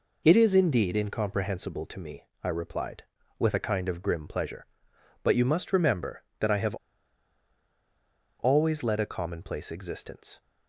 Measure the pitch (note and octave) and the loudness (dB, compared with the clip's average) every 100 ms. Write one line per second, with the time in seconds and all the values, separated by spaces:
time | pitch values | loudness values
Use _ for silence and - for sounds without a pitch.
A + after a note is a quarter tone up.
0 | _ _ D#3 G3+ A3+ F#3+ F#3 B2+ F#2+ G#2 | _ _ 6 6 6 6 4 4 2 0
1 | G#2 - G2+ G2 F#2+ F#2 G2 D#2+ D#2 - | -2 -2 -2 -2 -2 -4 -4 -6 -8 -8
2 | D#2+ D2 _ _ F#2 E2 E2 E2 C2+ - | -10 -12 _ _ -4 -4 -4 -6 -6 -10
3 | _ _ _ _ A2 G2 - G2 F2+ E2+ | _ _ _ _ 0 0 -2 -2 -2 -2
4 | G2 E2 D#2 F2+ D#2+ - - _ _ _ | -2 -2 -2 -4 -4 -8 -18 _ _ _
5 | _ _ A2+ A#2+ A#2+ E3+ - F#3 D#3 F#2 | _ _ 2 2 2 0 0 2 2 0
6 | C#2+ - _ _ G#2+ G#2 G#2+ G#2 _ _ | -4 -10 _ _ 0 0 0 -4 _ _
7 | _ _ _ _ _ _ _ _ _ _ | _ _ _ _ _ _ _ _ _ _
8 | _ _ _ _ B2 C#3+ D#3+ D#3 A#2 G#2+ | _ _ _ _ 2 2 2 -2 -2 0
9 | G#2 - E2+ E2 - D#2 - E2+ F2+ D#2+ | -2 -4 -6 -6 -6 -8 -6 -8 -6 -8
10 | - - - - _ _ | -8 -14 -14 -18 _ _